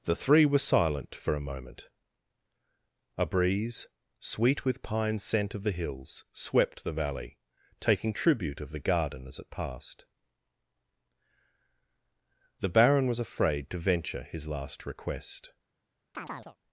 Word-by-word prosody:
The 85 - +1
three 150 - +6
were 145 -1 +4
silent 80 - +3
for - - -2
a - - -4
moment. 70 -2 -10 1.3
A - - +2
breeze, 95 +6 0 0.3
sweet 125 +6 +2
with 130 0 0
pine 110 -1 -1
scent 105 -1 +2
of 105 - -6
the 105 +1 0
hills, 80 -7 -5
swept - - +2
the - - -3
valley, 70 -6 -4 0.4
taking 110 - +2
tribute 95 - +1
of 75 -1 -9
the 75 - -6
garden 75 -6 -1
as 65 - -7
it - - -14
passed. 65 -1 -8 2.6
The 95 - 0
Baron 130 +7 +6
was 120 -1 0
afraid 75 - -1
to 90 - -5
venture 85 -1 -1
his 80 -2 -8
last 70 -3 -6
request. - - -5
90 Hz, 130 wpm, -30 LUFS, 75-110 Hz, 2.6 s, three